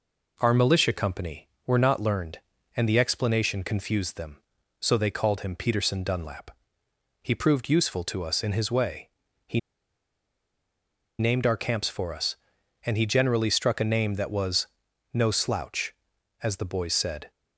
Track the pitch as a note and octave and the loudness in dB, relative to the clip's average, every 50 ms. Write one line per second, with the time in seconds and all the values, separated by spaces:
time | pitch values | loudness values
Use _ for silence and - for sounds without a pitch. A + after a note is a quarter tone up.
0 | _ _ _ _ _ _ _ _ - A#2+ A#2+ B2 B2 B2+ E3 E3 - - - - | _ _ _ _ _ _ _ _ 4 4 6 6 6 6 6 6 4 2 2 0
1 | - G2 F#2 - F2+ E2 D2+ D#2 _ _ _ _ _ - B2+ B2 B2 C3 C3+ - | -2 -2 -2 -4 -6 -8 -8 -10 _ _ _ _ _ 2 4 4 4 4 2 2
2 | G#2+ G#2+ G#2 F#2+ F2 D#2+ E2+ - _ _ _ _ _ _ _ - A#2 G#2+ G#2+ A#2 | 0 0 0 0 -4 -6 -10 -14 _ _ _ _ _ _ _ 0 2 4 4 4
3 | B2+ - - - C3 A#2 A2+ A2+ A2 - - G2 F2+ - A2 G2+ - - A2 G#2 | 4 2 0 -2 0 2 2 2 0 0 -2 -4 -4 -2 -2 -2 0 0 -2 -2
4 | F#2 - - - E2 D#2 D2 _ _ _ _ _ _ _ _ _ - - B2+ G#2+ | -2 -4 -6 -10 -12 -12 -12 _ _ _ _ _ _ _ _ _ 0 0 2 2
5 | G#2+ G#2 - - - G#2+ G#2 - - F#2+ F2+ - - A#2+ G#2+ G2+ - - G2+ F#2+ | 2 -2 -2 0 0 0 0 0 -4 -6 -6 -2 -2 0 0 0 -2 -2 -4 -2
6 | F#2 F#2+ F#2 F2 D#2+ D2 C#2 - - - - _ _ _ _ _ _ _ _ _ | -2 -2 -4 -4 -6 -10 -12 -14 -16 -20 -20 _ _ _ _ _ _ _ _ _
7 | _ _ _ _ _ - A#2 - - D#3 D3+ C3 - - D3 F3 E3+ - - F#2 | _ _ _ _ _ -4 -4 0 2 2 2 2 2 2 2 2 2 0 -2 -4
8 | E2+ - - F#2+ F2 D#2+ - - - G#2 F#2+ A2 G#2+ - A#2+ B2+ B2 F#2 D2+ - | -6 -4 -6 -6 -4 -4 -4 -2 -2 0 0 0 0 0 0 0 0 0 -4 -10
9 | - _ _ _ _ _ _ _ _ _ - A#2 _ _ _ _ _ _ _ _ | -16 _ _ _ _ _ _ _ _ _ -4 -4 _ _ _ _ _ _ _ _
10 | _ _ _ _ _ _ _ _ _ _ _ _ _ _ _ _ _ _ _ _ | _ _ _ _ _ _ _ _ _ _ _ _ _ _ _ _ _ _ _ _
11 | _ _ _ - A2+ A#2 B2 B2+ A#2+ A#2+ A2+ - - - A#2 G#2+ - - - - | _ _ _ 0 0 2 2 2 2 0 0 0 -2 -2 -2 -2 -4 -6 -4 -4
12 | F#2+ E2+ D#2 D2+ - - - _ _ _ _ _ _ _ _ _ - A#2+ A2 G#2+ | -6 -6 -6 -6 -6 -6 -6 _ _ _ _ _ _ _ _ _ -4 -2 0 0
13 | A#2 G#2+ - B2+ C3 C3 A#2+ A2+ A2+ G#2+ - - - B2 A2+ - A2+ A2 A2+ A2+ | 0 2 2 2 2 2 2 2 0 0 0 0 0 0 0 0 0 0 2 2
14 | A2 G#2 G2+ F#2+ G2+ - G#2 G2+ F#2+ F#2 F#2 - - _ _ _ _ _ _ _ | 2 0 -2 -2 -4 -2 -2 -2 -2 0 -2 -2 -4 _ _ _ _ _ _ _
15 | _ _ - A#2+ A#2 A2 G#2 - - - A2+ F2+ C#2 - - - - - _ _ | _ _ 0 0 2 2 2 0 -2 -2 -2 -4 -4 -6 -8 -8 -8 -8 _ _
16 | _ _ _ _ _ _ _ _ - A2+ G2+ - G#2 F2+ - F#2 F2+ E2 - - | _ _ _ _ _ _ _ _ -4 -4 -4 -4 -6 -4 -2 -4 -2 -2 -2 -2
17 | - F2+ D#2 D2 - - _ _ _ _ _ | -2 -2 -6 -8 -12 -16 _ _ _ _ _